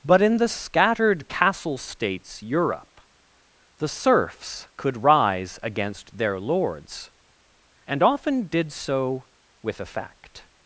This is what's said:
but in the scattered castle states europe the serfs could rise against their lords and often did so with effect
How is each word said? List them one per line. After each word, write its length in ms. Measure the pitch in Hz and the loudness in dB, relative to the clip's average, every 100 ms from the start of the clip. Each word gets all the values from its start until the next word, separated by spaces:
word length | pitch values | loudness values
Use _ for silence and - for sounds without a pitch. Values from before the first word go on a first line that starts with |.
but 180 | 143 185 | 6 6
in 160 | 208 226 | 6 2
the 100 | 147 | 0
scattered 800 | - - 160 202 226 220 180 135 | -2 -2 2 2 4 0 0 -4
castle 500 | - 180 190 165 131 | 2 2 2 -6 -6
states 640 | - - 104 92 - - | -8 -6 -4 -4 -10 -16
europe 600 | 107 147 156 80 - _ _ _ _ _ _ _ _ _ | -4 0 0 -2 -10 _ _ _ _ _ _ _ _ _
the 100 | 151 | -8
serfs 800 | - 262 214 85 - - - - - | 0 4 4 2 -8 -16 -16 -16 -4
could 260 | - 117 | -4 2
rise 560 | 131 151 107 92 95 - | 4 6 4 0 -6 -8
against 560 | 117 104 104 101 - 98 | -8 -4 -4 -6 -16 -2
their 220 | 110 95 | -2 0
lords 720 | 104 180 147 78 - - - _ _ _ _ _ _ _ - | -2 0 -2 -4 -12 -18 -18 _ _ _ _ _ _ _ -8
and 160 | 143 | 2
often 440 | 196 277 311 262 185 | 2 2 -2 -2 -2
did 260 | 170 156 | -2 -2
so 520 | - - 135 131 131 - _ _ _ | -8 -4 -2 -2 -6 -10 _ _ _
with 180 | 110 - | -8 -6
effect 680 | 95 - 101 _ - - - _ | -8 -8 -10 _ -20 -20 -20 _